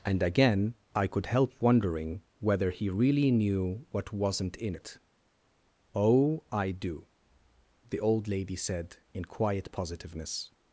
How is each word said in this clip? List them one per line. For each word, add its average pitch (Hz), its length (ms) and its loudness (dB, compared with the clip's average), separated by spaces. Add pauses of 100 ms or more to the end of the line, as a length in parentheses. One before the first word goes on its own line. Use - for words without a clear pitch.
And 95 180 0
again 104 520 2 (200)
I 101 120 2
could 98 200 -2
help 127 320 2
wondering 95 600 2 (180)
whether 98 320 2
he 101 180 -4
really 135 420 2
knew 101 600 2
what 101 200 -4
wasn't 98 460 -2
in 104 180 -4
it," - 260 -12 (960)
Oh, 131 580 2
I 98 180 -2
do," 92 360 -6 (840)
the - 100 -4
old 107 280 0
lady 95 280 -2
said, 87 400 -6 (160)
in 98 120 -6
quiet 101 480 -2
positiveness. 82 760 -8 (220)